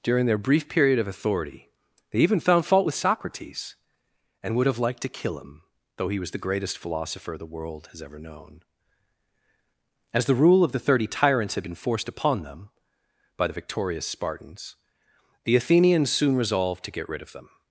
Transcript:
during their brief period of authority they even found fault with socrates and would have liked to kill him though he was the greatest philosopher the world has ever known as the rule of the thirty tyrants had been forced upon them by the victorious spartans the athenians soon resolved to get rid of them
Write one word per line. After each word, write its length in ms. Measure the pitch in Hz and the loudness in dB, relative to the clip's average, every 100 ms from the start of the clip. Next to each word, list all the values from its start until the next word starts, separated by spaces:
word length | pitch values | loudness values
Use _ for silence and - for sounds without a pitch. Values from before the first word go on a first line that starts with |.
during 220 | - 123 | 2 2
their 140 | 123 107 | 2 0
brief 280 | 110 156 - | 2 2 2
period 320 | 170 139 127 | 2 4 2
of 80 | 101 | 0
authority 600 | 92 110 95 73 65 _ _ _ _ _ | -4 -2 -2 -4 -10 _ _ _ _ _
they 80 | 110 | 2
even 220 | 170 202 | 4 4
found 240 | - 170 | 4 2
fault 200 | 151 196 | 4 2
with 100 | 180 | 2
socrates 800 | - 185 220 - - - - - - _ _ _ _ _ _ | -2 -2 -2 -6 -10 -14 -12 -14 -16 _ _ _ _ _ _
and 140 | - 113 | -2 0
would 80 | |
have 140 | 131 117 | 0 0
liked 220 | 120 - | -2 -2
to 40 | 135 | -6
kill 320 | - 110 76 | -4 -6 -6
him 220 | 65 76 _ _ _ | -12 -20 _ _ _
though 140 | - 92 | -6 -2
he 100 | 101 | -2
was 120 | 90 | -4
the 60 | - | -6
greatest 400 | 95 98 95 - | -2 -2 -2 -6
philosopher 600 | 87 82 80 - - 80 | -4 -4 -4 -8 -10 -10
the 80 | |
world 420 | 80 80 80 78 76 | -10 -8 -8 -10 -14
has 100 | 82 | -16
ever 180 | 73 76 | -14 -14
known 440 | 80 78 76 78 _ _ _ _ _ _ _ _ _ _ _ _ _ _ _ | -14 -14 -18 -20 _ _ _ _ _ _ _ _ _ _ _ _ _ _ _
as 120 | 120 | -2
the 100 | 120 | 2
rule 260 | 123 160 185 | 4 6 6
of 120 | 160 | 4
the 60 | 123 | 0
thirty 280 | - 127 110 | 2 2 0
tyrants 480 | - 143 131 104 | 2 2 2 0
had 80 | - | -4
been 120 | 90 | -6
forced 340 | 87 127 113 - | -6 -4 -2 -4
upon 340 | - 151 120 | -2 0 0
them 260 | 76 71 104 _ _ _ _ _ _ - | -4 -12 -18 _ _ _ _ _ _ -4
by 100 | |
the 80 | 87 | -4
victorious 540 | 80 - - 95 80 - | -4 -8 -6 -4 -4 -6
spartans 680 | - 82 78 - 82 - - _ _ _ _ _ _ | -6 -6 -8 -14 -18 -18 -20 _ _ _ _ _ _
the 100 | - | 2
athenians 560 | 123 - 170 180 170 139 | 2 6 6 6 4 2
soon 240 | - 147 | 2 2
resolved 480 | 131 107 101 92 90 | 2 2 0 -2 -4
to 60 | - | -8
get 200 | 87 78 | -10 -8
rid 140 | 76 | -10
of 100 | - | -10
them 160 | 71 - _ _ | -16 -18 _ _